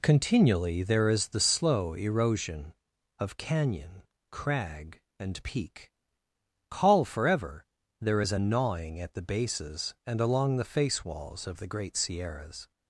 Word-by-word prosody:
Continually 125 - +5
there 110 +3 +3
is 110 -3 +3
the 110 - -5
slow 105 - +4
erosion 105 -6 -2 0.5
of 100 -1 -6
canyon, 100 - -3 0.3
crag, 80 - -5 0.2
and 95 -2 -8
peak; - - -8 0.8
call - - +6
forever - - -1 0.3
there 105 -1 +1
is 105 0 0
a 100 - 0
gnawing 100 -6 -1
at 90 0 -10
the - - -8
bases 90 -6 -4
and 115 -2 -4
along 130 +3 +2
the 120 - -2
face 145 -4 0
walls 90 +3 -10
of 90 -3 -9
the - - -10
great 105 -4 -7
sierras. 85 -3 -4
100 Hz, 135 wpm, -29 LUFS, 85-120 Hz, 0.8 s, call